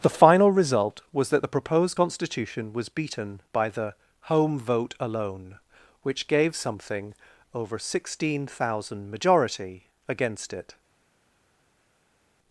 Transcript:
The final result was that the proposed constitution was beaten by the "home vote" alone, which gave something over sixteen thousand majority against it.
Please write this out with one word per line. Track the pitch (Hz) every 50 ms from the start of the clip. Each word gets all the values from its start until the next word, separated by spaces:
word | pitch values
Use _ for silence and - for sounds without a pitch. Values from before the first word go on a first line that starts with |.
The | - 160
final | - - 165 160 175 185 202 202
result | 190 196 180 139 131 107 101 107 - - _ _ -
was | 139 131 -
that | 151 139
the | - -
proposed | - 143 - - 160 165 175 180 -
constitution | - 175 170 - - 180 - - 135 113 - - 127 110 107 107
was | 120 117 -
beaten | _ 160 156 143 - - 107 101 101 95 _ _ -
by | 113 110 110
the | 101 117 110 104 - _ _ _ _ _ -
"home | - 165 156 156 156 151 139
vote" | 113 110 123 117 120 - - -
alone, | 131 117 110 113 107 101 95 95 92 92 98 - _ _ _ _ - _ _ _
which | _ 135 135 - -
gave | - 151 147 156 165 160
something | - - 127 110 101 - - 107 101 101 104 110 _ - - _ _ _ _ -
over | 120 113 98 113
sixteen | 104 - - - 180 - - - _ 165 156 147 143 139
thousand | 127 - - 135 117 110 107 101 - 113 101 101 101
majority | 104 110 - 180 185 165 127 104 - - 98 92 92 92 _ _ _ _ _ -
against | - - 135 117 107 - - -
it. | 104 92 - - - _ _ _ _ _ _ _ _ _ _ _ _ _ _ _ _ _ _ _ _ _ _ _ _ _ _ _ _ _ _ _ _ _ _ _